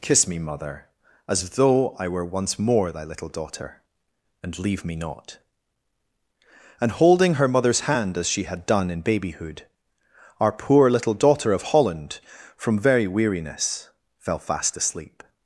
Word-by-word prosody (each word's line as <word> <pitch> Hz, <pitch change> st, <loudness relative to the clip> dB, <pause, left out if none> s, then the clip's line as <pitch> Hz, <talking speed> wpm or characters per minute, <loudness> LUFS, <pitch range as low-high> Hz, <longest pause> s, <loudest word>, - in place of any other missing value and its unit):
Kiss -, -, +6 dB
me, 85 Hz, -2 st, -7 dB
mother, 75 Hz, -3 st, -10 dB, 0.4 s
as 90 Hz, -2 st, -1 dB
though 130 Hz, +2 st, +3 dB
I 95 Hz, -, -4 dB
were 90 Hz, 0 st, -5 dB
once 95 Hz, +2 st, -4 dB
more 105 Hz, -4 st, +1 dB
thy 80 Hz, -1 st, -12 dB
little 80 Hz, 0 st, -12 dB
daughter, 80 Hz, 0 st, -11 dB, 0.6 s
and 90 Hz, -2 st, -10 dB
leave 95 Hz, +1 st, -4 dB
me 85 Hz, -1 st, -7 dB
not''; 80 Hz, 0 st, -11 dB, 1.4 s
and 120 Hz, -2 st, 0 dB
holding 180 Hz, +1 st, +5 dB
her 140 Hz, -1 st, +3 dB
mother's 125 Hz, -2 st, +2 dB
hand 110 Hz, -11 st, -2 dB
as 85 Hz, 0 st, -2 dB
she 100 Hz, +2 st, -1 dB
had 90 Hz, -2 st, -10 dB
done 100 Hz, -4 st, +1 dB
in 85 Hz, -1 st, -7 dB
babyhood, 85 Hz, -6 st, -5 dB, 0.7 s
our 105 Hz, -1 st, +2 dB
poor 140 Hz, +4 st, +5 dB
little 120 Hz, -2 st, +1 dB
Daughter 145 Hz, +7 st, +3 dB
of -, -, -4 dB
Holland, 85 Hz, -, +1 dB, 0.4 s
from 110 Hz, -3 st, -1 dB
very 120 Hz, -1 st, +3 dB
weariness, 95 Hz, -7 st, -3 dB, 0.3 s
fell -, -, -5 dB
fast -, -, -2 dB
asleep. -, -, -4 dB
95 Hz, 150 wpm, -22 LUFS, 85-120 Hz, 1.4 s, Kiss